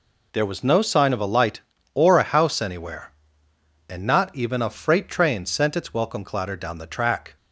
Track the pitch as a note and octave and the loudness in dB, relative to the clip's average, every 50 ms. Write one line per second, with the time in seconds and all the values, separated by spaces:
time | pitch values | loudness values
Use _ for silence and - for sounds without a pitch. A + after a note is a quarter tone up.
0 | _ _ _ _ _ _ - A2 G#2+ G2 G2 - - B2+ D3+ G3 A3 - - D#3 | _ _ _ _ _ _ -2 -2 -2 -2 -2 -4 2 2 2 2 2 2 2 2
1 | C#3+ C3+ C3 G#2 G#2 G2 G#2 A#2+ B2 G#2+ - - _ _ _ _ _ _ _ C3 | 2 2 2 0 -2 0 2 2 2 2 0 -8 _ _ _ _ _ _ _ 4
2 | D#3 F#3 F#3 D3+ A2+ - - D3+ E3 D#3 - - A2+ F#2+ F2+ F2 E2 E2+ D#2+ C#2+ | 4 6 6 6 4 4 2 2 2 2 0 -4 -4 -4 -6 -8 -8 -10 -10 -12
3 | - - _ _ _ _ _ _ _ _ _ _ _ _ _ _ _ - F#2 F2 | -14 -18 _ _ _ _ _ _ _ _ _ _ _ _ _ _ _ -12 -10 -6
4 | F#2 A2+ C3+ E3+ F#3+ F#3 - C3+ A#2+ A2+ B2+ A#2+ A#2 G#2+ - - - - D#3+ G3+ | 0 2 2 2 2 -2 -4 -6 -4 -2 -2 -2 -2 -4 -6 -4 2 2 2 2
5 | G3+ - - - F3 D#3 A#2 F#2+ F#2 - - - D3 D3+ D3 - - - - A#2 | 2 -4 -2 0 0 0 0 -2 -6 -6 -2 0 0 0 0 -4 -8 -4 -4 -4
6 | A2+ A2 - A2 F#2 - - G2+ F#2 F#2+ G2 F2 F2+ E2 E2+ E2 E2 D#2+ - - | -4 -4 -6 -10 -8 -6 -4 -4 -4 -4 -6 -8 -8 -8 -8 -10 -12 -10 -6 -2
7 | A#2 A#2+ A2 - - - - _ _ _ | -2 -2 -2 -2 -6 -18 -20 _ _ _